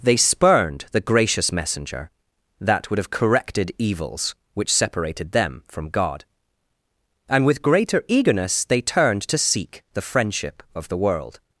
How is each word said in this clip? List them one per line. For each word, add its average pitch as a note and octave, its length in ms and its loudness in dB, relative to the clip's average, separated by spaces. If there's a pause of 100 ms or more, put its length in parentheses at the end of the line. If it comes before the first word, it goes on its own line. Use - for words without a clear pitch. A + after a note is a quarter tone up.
They B2 140 4
spurned A2 720 2
the A2 100 0
gracious A2+ 500 2
messenger D2 580 -6 (500)
that G2 300 0
would G#2 80 0
have G2 120 -2
corrected A2 680 0
evils E2 580 -4 (180)
which - 180 -4
separated D#2+ 600 -2
them D#2+ 360 -2
from D#2 220 -10
God, D#2+ 360 -4 (1040)
and C3+ 160 4
with C#3 160 4
greater F#3 460 2
eagerness D3 580 0
they B2 160 0
turned A#2+ 420 2
to - 140 -2
seek - 460 -4 (100)
the G2+ 80 -4
friendship G#2 640 -4 (100)
of E2 140 -12
the F2+ 100 -4
world. F2 440 -2 (180)